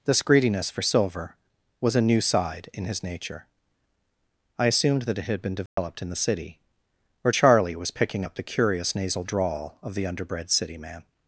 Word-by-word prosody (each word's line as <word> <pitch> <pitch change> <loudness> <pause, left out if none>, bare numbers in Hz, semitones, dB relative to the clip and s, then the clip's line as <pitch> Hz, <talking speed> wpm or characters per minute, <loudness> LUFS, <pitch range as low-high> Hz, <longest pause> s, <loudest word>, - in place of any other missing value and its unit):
This 140 -2 +4
greediness 125 - +4
for - - -7
silver 90 -4 0 0.4
was 120 0 +1
a 125 - +5
new 115 0 +4
side 90 -3 0
in 100 - -7
his 95 0 -5
nature. 90 -2 -9 1.1
I 120 - +2
assumed 135 +3 +4
that 115 -4 -3
it - - -7
had 105 -5 -3
been 100 -1 -5
developed 95 -3 -6
in 90 - -7
the 85 -1 -1
City, - - -4 0.6
where - - +2
Charlie 100 -8 +6
was 85 0 -5
picking - - -2
up - - -7
the - - -7
curious 100 -6 0
nasal 95 -2 -2
drawl 90 -5 -4
of 115 - -9
the 95 -1 -3
underbred 85 -1 -7
City 80 -3 +2
man. 80 0 -14
95 Hz, 185 wpm, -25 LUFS, 90-115 Hz, 1.1 s, Charlie